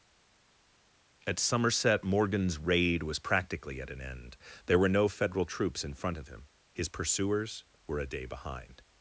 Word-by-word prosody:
At - - -2
Somerset 115 -3 +4
Morgan's 95 -3 +1
raid 85 0 +3
was 75 -1 -3
practically 65 -2 -1
at 65 - -10
an 65 - -12
end. 60 -2 -12 0.3
There - - +6
were 95 +1 +5
no 100 +2 +4
Federal 95 -2 -1
troops - - -3
in 70 - -8
front 85 +2 -5
of - - -13
him; 70 - -18 0.3
his - - -3
pursuers 105 +1 -1 0.2
were 75 - -4
a 70 - -5
day 65 - -7
behind. - - -12
90 Hz, 160 wpm, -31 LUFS, 75-100 Hz, 0.3 s, There